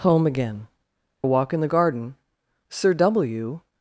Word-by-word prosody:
Home 165 -4 +4
again, 120 -7 -3 0.5
a - - -5
walk 130 +3 +1
in 165 - -1
the 155 - -1
garden 140 -7 0 0.5
Sir 190 -1 +2
W. 160 - 0
145 Hz, 140 wpm, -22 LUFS, 120-170 Hz, 0.5 s, Home